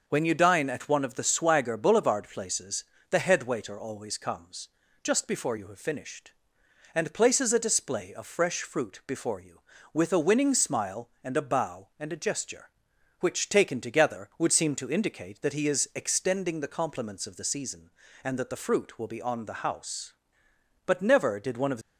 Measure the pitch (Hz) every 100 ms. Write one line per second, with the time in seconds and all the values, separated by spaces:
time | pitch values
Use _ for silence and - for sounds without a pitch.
0 | _ 143 165 156 175 175 135 123 - 147
1 | 135 - 123 - 165 156 117 110 147 220
2 | 139 104 - - 92 - 95 - - _
3 | _ 175 156 185 120 117 104 104 110 104
4 | 107 - - 98 85 - - _ _ _
5 | - 277 - 202 139 110 98 101 - 143
6 | - - - _ _ _ _ _ _ 165
7 | 160 - 240 247 240 226 226 - - 117
8 | 92 107 - - 175 - - 160 110 -
9 | - 131 127 95 90 85 _ - - 147
10 | 165 185 151 226 285 247 - 127 98 101
11 | 120 _ 131 135 135 135 101 90 101 _
12 | 151 165 214 170 - - - _ _ _
13 | _ _ 180 - - 202 190 131 120 151
14 | 151 95 101 _ 165 - 160 131 120 170
15 | 190 - 92 104 147 139 147 139 - -
16 | - - 190 190 175 160 143 - 165 -
17 | 110 95 - 92 - 143 127 85 82 _
18 | - - 131 127 123 123 - 196 - -
19 | 110 113 123 117 104 98 156 80 - -
20 | - _ _ _ _ _ _ _ - 180
21 | 202 269 139 104 127 117 139 120 -